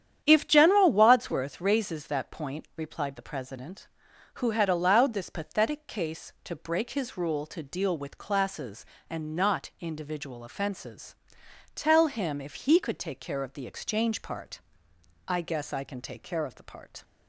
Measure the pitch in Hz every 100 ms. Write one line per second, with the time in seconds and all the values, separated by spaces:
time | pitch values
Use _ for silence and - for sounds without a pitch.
0 | _ _ - 302 - 302 330 403 370 196
1 | 220 247 - 147 139 - 185 220 202 156
2 | - 143 - - 143 147 - - 160 -
3 | 143 143 - 139 127 127 139 196 - _
4 | _ - - - 240 220 196 175 180 214
5 | 269 208 - - 156 - 226 294 - 220
6 | 160 160 - _ - 165 - 170 240 285
7 | 247 - 170 151 156 - 143 180 196 160
8 | 143 - - 196 196 - 123 101 - -
9 | _ 160 151 156 202 160 - _ 170 156
10 | 143 151 143 120 120 - 202 190 123 107
11 | - - _ - - - - - 302 320
12 | 320 233 175 143 143 - - 330 - 147
13 | - 135 - 139 135 - 120 - - 214
14 | 226 214 - 104 - - _ _ _ _
15 | _ _ - 180 165 160 - 147 - 127
16 | - 117 - 165 143 - - - - -
17 | _ _